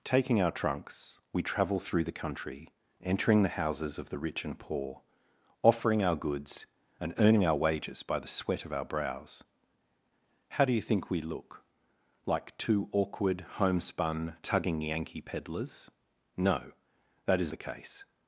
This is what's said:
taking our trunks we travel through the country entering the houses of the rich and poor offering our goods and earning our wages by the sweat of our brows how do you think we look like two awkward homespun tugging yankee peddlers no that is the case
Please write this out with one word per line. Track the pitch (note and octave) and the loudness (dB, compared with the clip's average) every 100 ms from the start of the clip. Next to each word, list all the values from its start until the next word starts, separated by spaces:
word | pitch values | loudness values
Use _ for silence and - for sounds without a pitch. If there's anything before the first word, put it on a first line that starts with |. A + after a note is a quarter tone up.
taking | - C3 C3+ A2+ | 2 2 4 4
our | F2+ | 4
trunks | - D#2 C#2+ - - - - _ | 2 -2 -2 -8 -14 -16 -18 _
we | F2+ | -2
travel | - - F#2 F#2+ | -2 0 0 0
through | - F2 | 0 0
the | D#2+ | 0
country | - D#2+ C#2 - C2+ D#2 _ _ _ | -4 -6 -6 -8 -10 -16 _ _ _
entering | F#2 F#2+ - G#2+ | -2 0 4 6
the | F#2 | 4
houses | - D#2 D2 D#2 D2 | 2 -2 -2 -4 -6
of | D2 | -6
the | C#2+ | -4
rich | D#2 - | -4 -4
and | D#2 C#2+ | -6 -8
poor | - D2 C2+ C2+ _ _ _ _ _ _ | -6 -6 -6 -10 _ _ _ _ _ _
offering | A2+ A2+ A#2 A2 | 4 6 2 4
our | F#2+ | 2
goods | D#2+ D2+ C#2+ C#2+ - - _ _ _ | 2 0 -4 -6 -10 -12 _ _ _
and | E2+ - | -6 4
earning | G#2+ A2 | 6 6
our | F2 | 4
wages | D2 D#2 D#2+ - C2+ | 4 2 0 -6 -10
by | - D2+ | -4 -4
the | - | -2
sweat | - - F2 | -4 -2 -4
of | - | -2
our | C#2+ | -6
brows | C#2 D2+ C#2+ C2 D2+ - - _ _ _ _ _ _ _ _ _ _ | -4 -4 -4 -6 -10 -14 -16 _ _ _ _ _ _ _ _ _ _
how | - | 0
do | C3 | 2
you | A#2+ | 2
think | - G#2 - | 2 0 2
we | F2 | -4
look | D#2 D#2 - - _ _ _ _ _ _ | -2 -8 -10 -20 _ _ _ _ _ _
like | - D#2+ - - | -2 -2 -2 -6
two | - G#2 - | 0 2 2
awkward | G2+ G2 - G2 F2+ F2+ - | 0 0 0 0 0 -6 0
homespun | G2 F2+ - - D#2+ D#2+ E2 - | 2 2 0 -2 -2 -2 -6 -8
tugging | - G2 E2+ D#2 | 0 0 2 -2
yankee | D#2 D#2 D#2+ E2 | -2 -4 -6 -10
peddlers | - D#2+ D2 E2 C#3 - - _ _ _ _ | -8 -8 -6 -6 -6 -10 -16 _ _ _ _
no | - F#2+ C#2+ - _ _ _ _ _ | 0 2 2 -4 _ _ _ _ _
that | - F#2 | 0 2
is | E2 | 0
the | - | -4
case | - A#1+ - - - _ | -10 -10 -12 -14 -16 _